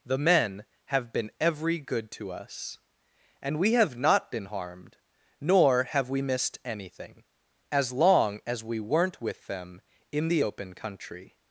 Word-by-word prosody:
The 130 +1 0
men 130 - +3 0.2
have 130 -4 -1
been 110 -2 -2
every 165 +1 +1
good 115 -6 -5
to - - -8
us - - -9 0.6
and 140 +2 -3
we 200 +8 +3
have 215 - +4
not 145 +5 +3
been 115 -5 -5
harmed 90 -3 -9 0.4
nor 140 -6 +5
have 135 -1 -1
we 135 0 0
missed 130 -2 -1
anything, 100 -6 -9 0.5
as 140 -3 +2
long 125 - +5
as 120 -2 -4
we 115 0 -4
weren't 160 - 0
with 115 - -6
them 90 -1 -8 0.3
in 155 +2 0
the 165 -3 +3
open 100 -6 -3
country. 95 -2 -11
125 Hz, 155 wpm, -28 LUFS, 105-150 Hz, 0.6 s, nor